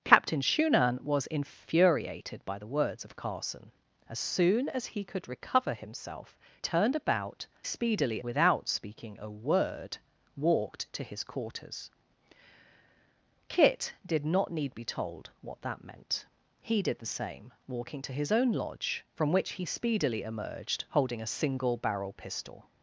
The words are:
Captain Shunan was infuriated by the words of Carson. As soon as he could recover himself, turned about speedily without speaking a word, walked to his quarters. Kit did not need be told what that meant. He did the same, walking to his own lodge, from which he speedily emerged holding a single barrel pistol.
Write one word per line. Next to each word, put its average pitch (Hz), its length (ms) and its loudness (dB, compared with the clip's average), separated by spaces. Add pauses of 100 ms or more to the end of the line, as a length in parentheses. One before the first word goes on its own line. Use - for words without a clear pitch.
Captain - 380 6
Shunan 143 600 4
was 143 260 0
infuriated 143 1160 2
by 98 160 -4
the 110 80 -10
words 120 380 0
of - 100 -16
Carson. - 560 -6 (380)
As 123 100 -6
soon 214 520 2
as 262 180 -4
he 202 180 -6
could - 240 -8
recover 131 460 0
himself, - 640 -10 (180)
turned 214 380 2
about 107 520 -2 (160)
speedily 156 580 0
without 127 460 2
speaking 107 540 -8
a 107 100 -8
word, 107 680 0 (360)
walked 139 580 0
to 135 100 -8
his - 200 -8
quarters. - 680 -8 (1600)
Kit - 480 6 (100)
did 156 200 0
not 175 260 2
need 151 240 -4
be 117 100 -10
told 85 460 -6 (100)
what 123 200 -10
that - 240 -6
meant. - 400 -8 (360)
He 220 220 0
did 143 160 0
the 113 60 -12
same, 101 480 -6 (140)
walking 127 360 -6
to 135 100 -8
his 143 180 -2
own 240 220 4
lodge, 92 520 -4 (100)
from 151 180 2
which - 200 2
he 185 120 -6
speedily 151 580 0
emerged 95 680 -6
holding 123 300 2
a 110 60 -4
single 131 500 0
barrel 101 360 -2
pistol. - 560 -12 (140)